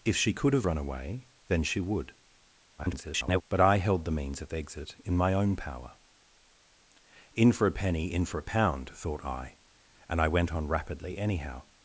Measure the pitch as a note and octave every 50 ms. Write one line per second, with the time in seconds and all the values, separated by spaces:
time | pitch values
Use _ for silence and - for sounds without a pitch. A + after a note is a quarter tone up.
0 | _ A2 G2+ - - A2+ G2 - - C#3 C3+ C3+ G#2 F2+ D#2+ D2+ C#2+ C#2 C2 C2
1 | C2 D2+ G#2 C3 - - _ _ _ - F#2 D#2+ D#2+ - - G2+ F2+ F#2 G#2+ F2
2 | C2 - - _ _ _ _ _ _ _ _ _ _ _ _ - - F#2 - -
3 | - D#2+ D2+ - - - F2+ F2+ - _ F#2+ F#2 F#2 F#2+ G2+ G2+ F2+ G#2+ G2 F2
4 | D#2 E2+ D#2+ D2+ C#2 C#2 C#2 - D#2 - E2 D#2+ D2+ - - D2 C#2+ - - -
5 | - - F2+ F2 F2+ F#2 F#2+ F#2+ G2+ G2+ F#2+ - - D2 C2+ B1 B1 B1 - -
6 | _ _ _ _ _ _ _ _ _ _ _ _ _ _ _ _ _ _ _ _
7 | _ _ - - - - - A#2+ A2+ A#2+ A2 - A2 F#2+ D#2+ - F#2+ F#2+ F2 D#2+
8 | E2 F2+ E2+ F2 F2+ - - D#2 - - - A2 A2 F#2+ C#2+ C2+ C2+ - - -
9 | - E2+ D2 C#2+ C#2 C#2 C2 B1+ C2 - - _ _ _ _ _ _ _ _ -
10 | - - E2 E2 D#2+ D#2+ D#2+ F2 E2+ E2+ E2+ D#2+ D#2 D2 D#2 D#2 - - E2 C#2+
11 | D#2+ F2+ - - G#2 G#2 G2+ E2 D2 D2 B1 B1+ - - _ _